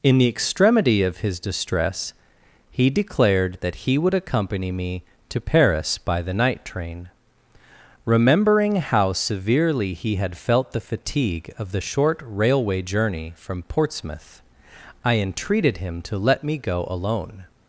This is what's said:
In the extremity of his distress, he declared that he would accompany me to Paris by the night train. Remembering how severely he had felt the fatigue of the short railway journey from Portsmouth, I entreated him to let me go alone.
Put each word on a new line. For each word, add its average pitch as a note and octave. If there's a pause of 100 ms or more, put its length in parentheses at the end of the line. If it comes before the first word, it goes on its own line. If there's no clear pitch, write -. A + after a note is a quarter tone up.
In C3+
the B2+
extremity C3+
of F2+
his F#2+
distress, - (580)
he B2+
declared G2+
that F2+
he C3+
would F3+
accompany G2
me F2+ (260)
to -
Paris G2
by F2
the F2+
night A#2
train. F2 (920)
Remembering G#3
how G#2
severely A2+
he G#2
had F#2
felt B2
the A#2
fatigue G#2
of F#2
the G2
short D3+
railway G#2+
journey F2+
from F2+
Portsmouth, - (600)
I B2
entreated A2+
him F2
to -
let A#2
me D3+
go F2+
alone. F#2 (240)